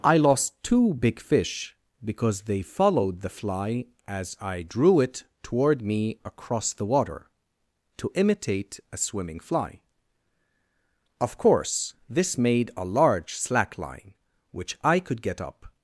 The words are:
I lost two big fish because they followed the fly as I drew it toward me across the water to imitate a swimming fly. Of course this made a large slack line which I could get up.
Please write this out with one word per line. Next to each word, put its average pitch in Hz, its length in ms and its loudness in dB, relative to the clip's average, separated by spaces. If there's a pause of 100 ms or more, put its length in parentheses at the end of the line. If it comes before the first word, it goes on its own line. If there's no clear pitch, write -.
I 156 140 6
lost 143 460 4
two 240 320 2
big 117 260 0
fish - 560 -2 (260)
because 107 400 -2
they 98 200 -4
followed 107 580 0
the 95 80 -8
fly 104 560 -4 (240)
as 98 320 -8
I 92 220 -6
drew 147 380 4
it 127 240 -2 (180)
toward 135 400 0
me 107 420 -2
across - 480 -6
the 104 140 -6
water 104 400 -2 (720)
to 107 160 -4
imitate 190 680 0 (140)
a - 20 -10
swimming 87 440 -6
fly. 143 400 -4 (1400)
Of 123 160 -2
course - 580 2 (140)
this 151 300 0
made 120 400 4
a 92 80 -6
large 107 480 2
slack - 420 -2
line 76 380 -14 (380)
which - 300 -8
I 165 180 2
could 135 200 -6
get 95 180 -4
up. - 280 -10 (180)